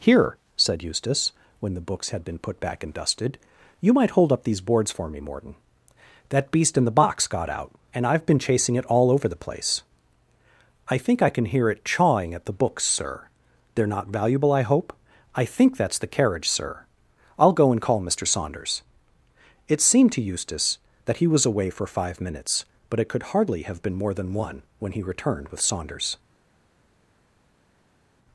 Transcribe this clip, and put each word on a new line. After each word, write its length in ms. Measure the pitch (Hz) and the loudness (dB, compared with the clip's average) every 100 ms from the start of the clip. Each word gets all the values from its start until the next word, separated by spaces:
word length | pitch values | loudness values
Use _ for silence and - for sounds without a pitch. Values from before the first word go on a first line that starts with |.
"Here," 380 | - 240 107 - _ | 6 6 4 -2 _
said 260 | - - 85 | -2 -2 -2
Eustace, 500 | 85 - 113 143 - _ _ _ | -6 -6 -4 -2 -4 _ _ _
when 160 | 104 | -6
the 120 | 90 87 | -6 -6
books 220 | 95 - | -8 -6
had 160 | 98 | -8
been 140 | 80 85 | -8 -10
put 200 | - - | -10 -6
back 240 | 90 - | -8 -8
and 80 | 80 | -12
dusted, 460 | 82 82 - 117 - _ _ _ _ | -6 -6 -4 -6 -6 _ _ _ _
"you 140 | 190 | 4
might 160 | 254 226 | 4 4
hold 220 | - 165 | 4 4
up 140 | - | 2
these 140 | - 101 | 0 -4
boards 320 | 95 117 107 | 0 0 0
for 160 | - 80 | -4 -8
me, 120 | 73 | -8
Morton. 340 | 73 69 67 71 _ _ _ _ - _ _ | -10 -12 -14 -20 _ _ _ _ -20 _ _
That 200 | 135 139 | -2 0
beast 260 | 165 156 | 0 2
in 100 | 139 | 2
the 140 | 120 127 | 4 4
box 280 | 156 - - | 4 0 -4
got 240 | 95 80 | -4 -4
out, 200 | 71 69 _ _ | -8 -10 _ _
and 140 | 123 123 | -4 0
I've 180 | 160 | 0
been 140 | - 143 | 4 2
chasing 340 | - 127 - | 4 0 2
it 120 | 120 - | -2 2
all 240 | 120 127 | 4 4
over 160 | 139 110 | 4 0
the 80 | |
place." 480 | 82 - - - - _ _ _ _ _ _ _ _ _ _ - | -6 -10 -8 -6 -6 _ _ _ _ _ _ _ _ _ _ -4
"I 100 | 131 | -2
think 240 | - 240 | 0 2
I 80 | 156 | 2
can 160 | - | 2
hear 240 | 117 135 117 | 0 2 0
it 160 | 104 | -2
chawing 480 | - - 180 113 85 | -6 2 4 4 -2
at 140 | 87 - | -8 -10
the 60 | |
books, 300 | 98 131 - | -2 -4 -2
sir. 440 | - - 69 - - _ _ _ _ | -4 -2 -4 -12 -18 _ _ _ _
They're 100 | - | -2
not 220 | 104 101 101 | -2 -2 -4
valuable, 440 | 104 110 135 147 | -2 0 2 2
I 120 | 139 | 2
hope? 280 | 117 143 - - _ _ _ | 2 0 0 -20 _ _ _
I 100 | - | -4
think 320 | 127 - 254 254 | -4 4 4 4
that's 220 | 98 - | -4 -4
the 80 | 110 | -4
carriage, 420 | - 127 85 - | 0 0 0 -4
sir; 380 | - - - _ _ _ _ _ - | -4 -6 -10 _ _ _ _ _ 4
I'll 160 | 160 | 4
go 180 | 165 139 | 6 4
and 80 | 113 | 4
call 200 | - 110 | 0 0
Mister 260 | 90 - | 0 -4
Saunders." 560 | 85 101 76 - - - _ _ _ _ _ _ _ _ - | -2 -4 -4 -10 -10 -10 _ _ _ _ _ _ _ _ -2
It 140 | 151 | 2
seemed 320 | - 247 247 | 4 6 6
to 80 | - | 4
Eustace 580 | 104 87 - 78 - - _ _ | -4 -6 -8 -4 -4 -4 _ _
that 120 | - 117 | -4 0
he 100 | 170 | 4
was 180 | 156 | 4
away 240 | 127 104 95 | 2 0 -4
for 160 | - | -4
five 340 | 95 - 90 87 | -6 -4 -6 -6
minutes, 460 | 90 76 - - - _ _ | -8 -8 -4 -6 -6 _ _
but 100 | - | -4
it 80 | 113 | -2
could 300 | 123 - 190 | -4 -2 0
hardly 240 | 208 90 76 | 0 -2 -6
have 140 | 87 | -8
been 160 | 101 92 | -6 -4
more 160 | 101 | -4
than 180 | 95 92 | -4 -4
one 300 | 101 104 101 _ _ | -6 -6 -10 _ _
when 140 | 101 | -8
he 100 | 107 | -6
returned 460 | 92 - 147 110 71 | -8 -4 -4 -4 -8
with 120 | - | -4
Saunders. 560 | - 95 76 - - - _ _ _ _ _ _ _ _ _ _ _ _ _ _ _ _ _ _ _ _ _ | -4 -4 -8 -8 -8 -8 _ _ _ _ _ _ _ _ _ _ _ _ _ _ _ _ _ _ _ _ _